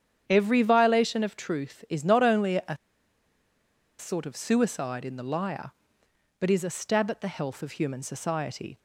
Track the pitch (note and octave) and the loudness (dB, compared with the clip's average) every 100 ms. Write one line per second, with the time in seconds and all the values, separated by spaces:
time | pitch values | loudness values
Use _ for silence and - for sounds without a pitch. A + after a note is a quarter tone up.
0 | _ _ _ G3 G#3 B3 A3 A#3 A#3 A3+ | _ _ _ 2 4 2 6 6 6 4
1 | A#3 A3+ G#3+ - - D#3 C#3 - - D#3+ | 2 0 -4 -6 -4 -4 -4 -12 -6 -4
2 | D#3 A#3 B3 G#3+ G3 F#3 - D3+ _ _ | 4 4 6 2 0 -2 -4 -10 _ _
3 | _ _ _ _ _ _ _ _ _ - | _ _ _ _ _ _ _ _ _ -20
4 | - F3 D3 - - A#3 A#3 - C3 B2+ | -8 -6 -6 -12 0 2 2 -2 -6 -6
5 | C3 B2+ B2 D#3 G3 D#3 C#3 _ _ _ | -8 -8 -4 -4 -4 -6 -10 _ _ _
6 | _ _ _ _ F3+ G3 F3+ - - G#3+ | _ _ _ _ 2 2 0 -8 0 0
7 | G#3 - G3 - C#3+ - D3 - D3 C3 | 0 -4 -8 -6 -8 -6 -12 -4 -4 -4
8 | C3 C3+ F3 D#3+ C#3 - - C#3+ | -10 -6 -4 -4 -4 -8 -12 -12